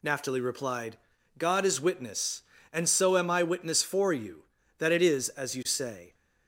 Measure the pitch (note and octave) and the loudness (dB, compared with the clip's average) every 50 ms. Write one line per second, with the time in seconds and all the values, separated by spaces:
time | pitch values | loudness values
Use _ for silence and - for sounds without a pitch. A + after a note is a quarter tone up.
0 | - D3 D3 C3+ - C#3 C3 C3 B2 B2 A#2+ - C3+ C3 B2 A#2+ A#2 A2+ A2 _ | 0 -2 -2 -2 -2 -4 -4 -2 -2 -4 -4 -4 -4 -4 -4 -4 -6 -10 -12 _
1 | _ _ _ _ _ _ _ C3+ D#3 E3+ F#3 G3 G3 F#3+ - C3+ C#3 F3+ F3+ - | _ _ _ _ _ _ _ -4 0 0 2 2 2 2 0 2 0 0 0 0
2 | B2+ A2 F#2 - - - - - _ _ _ - - _ - E3 E3+ - - - | -10 -10 -6 -6 -4 -4 -6 -8 _ _ _ -20 -20 _ -4 -2 0 2 2 4
3 | F#3+ F#3 F#3 F3+ F3 F3 F3 F3 F3 E3 F3+ F3+ - E3 D3+ - - - F#3 F#3+ | 4 6 4 4 4 2 2 2 2 2 0 -4 -2 0 0 0 0 0 0 0
4 | G3 G3 E3 B2+ G#2+ F#2+ E2+ D#2 - _ _ _ _ _ _ _ D#3 D#3+ E3+ E3+ | 2 2 0 -2 -4 -10 -14 -16 -20 _ _ _ _ _ _ _ 0 2 4 4
5 | F3+ F3 D3 C3+ B2 - - - C3+ B2 B2 C3 A#2+ - - - C3+ A#2+ G#2+ F2+ | 6 4 4 2 -2 -4 -6 -6 -8 -6 -6 -6 -4 -4 -2 -2 -4 -8 -8 -14
6 | F2 - _ _ _ _ _ _ _ | -18 -20 _ _ _ _ _ _ _